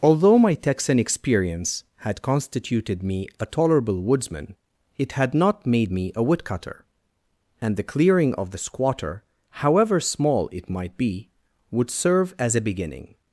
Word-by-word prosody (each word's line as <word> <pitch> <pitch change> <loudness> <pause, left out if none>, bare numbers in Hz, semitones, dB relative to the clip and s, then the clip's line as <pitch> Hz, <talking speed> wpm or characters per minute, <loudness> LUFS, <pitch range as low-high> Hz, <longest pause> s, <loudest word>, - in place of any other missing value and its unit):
Although 175 +10 +7
my 220 -8 +6
Texan 140 -1 0
experience 90 - 0
had - - -6
constituted 120 -7 -2
me 95 0 -4
a - - -3
tolerable 150 - +1
woodsman, 105 - -2 0.4
it 135 - -3
had 135 0 0
not 195 +2 +2
made 115 -5 +2
me 95 0 -4
a 115 - 0
woodcutter; 115 - -3 0.8
and 110 -2 -1
the 105 - -4
clearing 160 - +3
of 95 -1 -6
the 95 - -11
squatter, 130 -2 -4 0.2
however 190 +6 +3
small 145 -2 0
it 90 0 -11
might 90 -1 -7
be, 110 -4 -4 0.4
would 120 +1 0
serve 185 +1 +2
as 120 -1 +1
a 115 - +2
beginning. 95 -10 -7
120 Hz, 150 wpm, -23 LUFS, 95-150 Hz, 0.8 s, Although